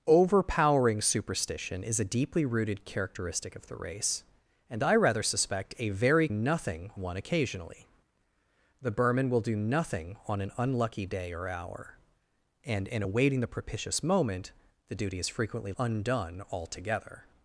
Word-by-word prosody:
Overpowering 155 - +6
superstition 95 -2 0
is 115 +2 +1
a 110 - +1
deeply 135 - 0
rooted 110 -6 -1
characteristic - - -5
of - - -16
the - - -12
race, - - -1 0.4
and - - -8
I - - +5
rather - - +5
suspect, 95 -1 +1
a 110 -4 -2
very 130 +11 +5
nothing 110 - -2
one 90 -1 -6
occasionally. 140 - -3 1.0
The - - -1
Burman 125 +3 +3
will 120 -1 +4
do 115 0 -2
nothing 110 - -2
on 105 -2 -2
an 95 - -5
unlucky 120 -5 -1
day 90 -1 -6
or 85 +3 -6
hour, 85 -2 -9 0.7
and 100 -4 -3
in 115 -4 -3
awaiting 125 +7 +3
the 115 - -1
propitious - - -3
moment, 95 0 +1 0.4
the - - -8
duty 95 -3 -4
is 90 - -1
frequently 110 -4 -4
undone 110 -6 -2
altogether. 85 -4 -6
110 Hz, 145 wpm, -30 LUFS, 95-130 Hz, 1.0 s, Overpowering